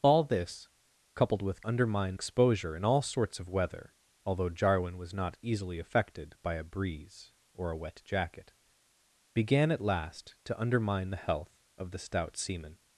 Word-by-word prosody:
All 150 +4 +9
this, 90 - -2 0.5
coupled 105 - +3
with 95 -2 -4
undermine 105 -6 +2
exposure 100 -4 +3
in 95 - -4
all 135 +5 +6
sorts 120 -5 -1
of 90 -1 -10
weather 95 -1 -2 0.3
although 90 -2 0
Jarwin 90 0 +3
was 90 +1 -11
not 90 -2 -3
easily 100 -7 -3
affected 85 - -1
by 85 - -1
a 80 - -5
breeze 85 -2 -7 0.2
or 90 -2 -4
a 80 - -5
wet 80 -1 -10
jacket - - -3 0.8
began 140 +8 +5
at 160 - +1
last 95 -6 -2
to - - -4
undermine 105 -5 +2
the 95 - -4
health - - -4 0.2
of 95 -1 -8
the - - -7
stout - - -3
seaman. 85 -4 -5
95 Hz, 160 wpm, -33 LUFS, 90-110 Hz, 0.8 s, All